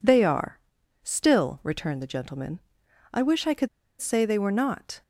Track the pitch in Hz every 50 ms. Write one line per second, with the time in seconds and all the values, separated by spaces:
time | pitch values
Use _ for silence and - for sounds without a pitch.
0 | 208 233 262 247 214 165 143 - - - - _ _ _ _ _ _ _ _ _
1 | _ - - - - 311 285 208 143 127 - 139 - 151 151 - - 160 143 131
2 | 131 131 - 131 127 135 139 139 135 147 156 185 _ _ _ _ _ _ _ _
3 | _ _ - 233 254 285 320 311 - 320 294 - 269 - _ _ _ _ _ _
4 | - - - 226 226 208 214 208 202 202 196 233 269 277 202 - - - - -
5 | _